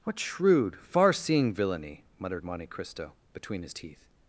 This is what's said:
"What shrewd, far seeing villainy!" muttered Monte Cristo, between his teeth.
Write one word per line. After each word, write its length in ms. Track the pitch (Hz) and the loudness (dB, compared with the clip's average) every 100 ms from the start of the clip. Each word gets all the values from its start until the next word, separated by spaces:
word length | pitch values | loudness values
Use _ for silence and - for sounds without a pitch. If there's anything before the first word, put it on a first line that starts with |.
"What 160 | - 208 | -8 -8
shrewd, 560 | - - 190 165 104 - | -8 2 6 6 4 -4
far 360 | - 175 196 | -2 4 6
seeing 400 | 165 - 156 123 | 4 2 2 2
villainy!" 520 | 95 98 87 76 76 _ _ | 0 -2 -2 -8 -14 _ _
muttered 260 | 95 90 | -6 -6
Monte 240 | 87 87 80 | -6 -8 -10
Cristo, 460 | - 85 - 78 - _ | -12 -12 -10 -12 -14 _
between 300 | - - 98 | -18 -10 -8
his 100 | 78 | -8
teeth. 340 | - 82 71 _ _ | -14 -14 -18 _ _